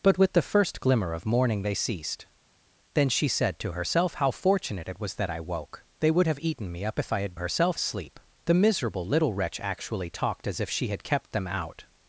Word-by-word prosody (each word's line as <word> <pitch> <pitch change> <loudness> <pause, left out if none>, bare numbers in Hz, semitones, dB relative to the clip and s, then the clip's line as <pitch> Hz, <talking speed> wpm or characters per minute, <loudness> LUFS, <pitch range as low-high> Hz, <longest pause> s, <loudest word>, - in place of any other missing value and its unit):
But 195 -1 +6
with 190 0 +5
the 175 - +6
first 205 +2 +2
glimmer 115 -10 +2
of 80 +5 -6
morning 115 -2 +2
they 100 0 -1
ceased. 85 -9 -2 0.7
Then 140 -2 +4
she 140 +4 +3
said 115 -10 +1
to 105 -5 -3
herself, 165 - +1
"How 135 -3 +2
fortunate 140 - 0
it 95 - -7
was 105 -4 -5
that 100 -4 -2
I 80 - -4
woke! 80 -2 -7 0.2
They 155 0 +5
would 175 +1 +4
have 150 -3 0
eaten 115 - -3
me 90 +4 -6
up 110 - -4
if - - -2
I 100 - +1
had 95 -3 -5
herself 165 - +1
asleep." - - -4 0.3
The 170 - +5
miserable 160 - +3
little 150 - +2
wretch 95 -1 -2
actually 90 -2 -4
talked 90 - -3
as - - -3
if - - -2
she - - 0
had - - -5
kept - - -1
them - - -2
out! - - -5
110 Hz, 225 wpm, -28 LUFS, -, 0.7 s, But